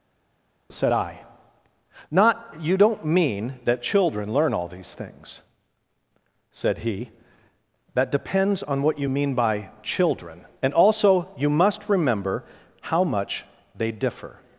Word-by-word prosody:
Said - - +1
I: - - -2 0.9
"Not 230 +2 +3
you 170 +4 +1
don't 210 0 +4
mean 140 - +1
that 120 +1 +1
children 120 - +1
learn 150 +3 +3
all 85 - -2
these 90 +1 -12
things?" - - -8 1.1
Said - - -2
he: 115 +2 -4 0.9
"That 130 0 +1
depends 195 +7 +1
on 140 -1 -2
what 150 0 +1
you 140 -1 -1
mean 140 0 0
by 110 -5 0
children; 85 +1 -1 0.2
and 135 +1 +1
also 195 -1 +5
you 145 - +1
must 200 +8 +2
remember 120 - +1 0.4
how 175 +3 +1
much 100 - -3 0.3
they 115 0 -2
differ. 110 - -6
145 Hz, 130 wpm, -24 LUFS, 115-185 Hz, 1.1 s, also